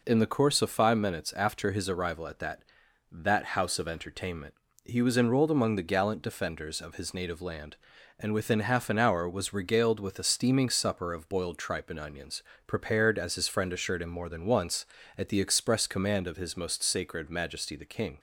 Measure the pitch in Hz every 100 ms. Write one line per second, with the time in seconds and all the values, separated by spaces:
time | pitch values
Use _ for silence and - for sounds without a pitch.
0 | - 113 110 - 143 - 135 - 110 117
1 | 104 82 - - 104 - 104 101 92 87
2 | 87 80 78 - 78 - _ _ _ _
3 | _ 87 80 101 - - 90 - - 80
4 | 85 - 92 85 71 _ _ _ - 120
5 | 123 120 120 131 156 151 113 104 85 95
6 | 101 107 113 - 87 80 78 78 82 -
7 | 85 95 90 82 87 80 76 - _ -
8 | - - 107 107 - 110 104 123 - 104
9 | 120 87 87 95 92 101 87 110 117 107
10 | 98 - - - 123 131 127 - 104 -
11 | 87 85 - 95 90 80 - 82 - 80
12 | 76 71 69 - - - - 107 - 110
13 | 110 98 87 - - - 92 90 - 90
14 | 85 87 87 82 90 117 87 - - -
15 | - - 98 101 92 - - 110 - 101
16 | 98 101 90 85 85 - 85 - - 95
17 | 87 82 76 82 82 80 - 71 71 -
18 | 101 67